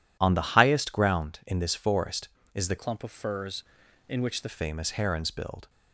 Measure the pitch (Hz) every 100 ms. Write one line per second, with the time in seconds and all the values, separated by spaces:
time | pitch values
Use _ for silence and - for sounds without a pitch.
0 | _ _ 92 90 - 113 127 147 - -
1 | 101 87 78 - - 92 85 - 107 101
2 | 85 - - _ _ 101 90 92 - 113
3 | 117 - 107 101 98 - - _ _ _
4 | - 127 123 - 113 - 78 80 82 -
5 | 104 80 80 - - - - _ _